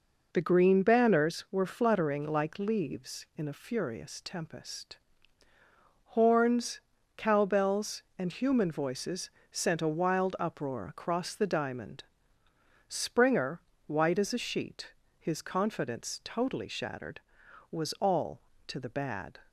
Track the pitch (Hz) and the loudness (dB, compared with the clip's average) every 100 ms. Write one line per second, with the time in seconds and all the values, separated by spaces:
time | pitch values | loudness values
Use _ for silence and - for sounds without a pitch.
0 | _ _ _ 180 165 175 185 190 190 240 | _ _ _ -4 4 6 6 6 6 6
1 | 240 170 156 - - 190 185 - 233 202 | 6 6 4 -2 -6 -4 -4 0 2 4
2 | 156 143 151 151 156 - 202 220 143 - | 2 0 0 0 -2 -4 -2 0 -2 -6
3 | - - - - 147 143 - 233 147 107 | -10 -16 -14 -8 -8 -8 -6 -4 -2 -6
4 | 73 - - 180 160 - - - - - | -10 -14 -10 -10 -10 -12 -14 -14 -16 -20
5 | _ _ _ _ _ _ _ _ _ _ | _ _ _ _ _ _ _ _ _ _
6 | _ 226 226 233 233 240 - - _ _ | _ 4 6 6 4 2 -2 -10 _ _
7 | _ - 220 208 202 202 196 202 208 - | _ -4 2 4 4 2 2 0 -4 -10
8 | _ - 185 - 262 254 180 156 139 131 | _ -6 -6 -2 2 2 2 0 -4 -4
9 | - 180 - _ _ - 208 165 160 156 | -6 -6 -8 _ _ -2 0 2 0 2
10 | 180 185 190 - 170 - 143 123 92 - | 2 2 0 0 -4 -4 -6 -4 -8 -8
11 | - 170 180 - 202 165 139 123 104 135 | -2 -2 -4 -4 0 0 -2 -6 -10 -14
12 | - _ _ _ _ _ _ _ _ - | -20 _ _ _ _ _ _ _ _ -8
13 | - - 254 220 131 170 _ _ - 151 | -2 4 4 4 0 -4 _ _ -4 2
14 | 160 180 202 240 - 175 117 - - _ | 2 2 0 -2 -4 -4 -6 -10 -18 _
15 | _ _ - 156 - 185 214 - 131 117 | _ _ -6 -6 -4 -2 -2 -2 -6 -6
16 | - - - - 262 135 101 - 110 - | -8 -10 -8 -4 -2 -4 -6 -6 -6 -8
17 | 76 - _ _ - - _ 165 151 - | -10 -12 _ _ -20 -20 _ -6 -6 0
18 | 196 170 95 - _ _ - 151 127 139 | 0 2 -2 -8 _ _ -12 -10 -6 -4
19 | 139 101 80 - _ | -4 -6 -8 -16 _